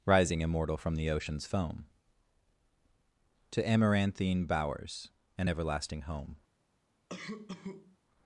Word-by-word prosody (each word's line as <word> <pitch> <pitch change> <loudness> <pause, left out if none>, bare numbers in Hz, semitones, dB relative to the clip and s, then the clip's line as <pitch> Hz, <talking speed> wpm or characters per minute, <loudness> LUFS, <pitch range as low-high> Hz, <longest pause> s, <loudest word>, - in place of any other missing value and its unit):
Rising 90 -4 +7
immortal 80 -1 0
from 80 +1 -2
the 80 0 0
ocean's 75 -1 -3
foam 95 -6 -3 1.7
To - - +1
amaranthine 100 -4 +4
bowers, 75 -3 -3 0.3
an 90 - 0
everlasting 75 -3 -2
home. 75 0 -9
80 Hz, 85 wpm, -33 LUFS, 75-95 Hz, 1.7 s, Rising